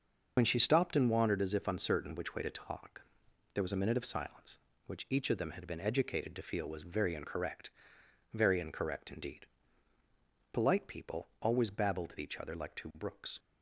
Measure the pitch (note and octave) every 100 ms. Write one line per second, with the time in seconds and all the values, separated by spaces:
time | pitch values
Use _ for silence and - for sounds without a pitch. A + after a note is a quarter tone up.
0 | _ _ _ - A#2 A#2+ - D#3+ F3+ D3+
1 | A#2+ A2+ A2+ G2 F#2+ G2+ G2+ F#2 - F2+
2 | E2+ E2 E2+ - - - - D#2+ - -
3 | - _ _ _ _ - F#2 F#2+ G2+ A#2+
4 | - - C#2+ - - - _ _ - F#2+
5 | - C3+ - A#2 E2 F2+ E2+ E2 G2+ B2+
6 | B2 D#2+ E2 E2+ - F2 D#2 D#2 E2+ G2+
7 | F#2+ D#2+ - F2 F2+ - - _ - -
8 | - _ _ A2 G#2+ F#2 D#2+ - D#2+ D2
9 | - - D2+ C#2 - _ _ _ _ _
10 | _ _ _ _ _ - A2+ F#3+ - -
11 | - D#2+ - _ A2 B2 A2 G2 G2+ F2+
12 | E2 - C#2+ - D#2+ E2 D2+ - - D#2
13 | G2+ - - - _ _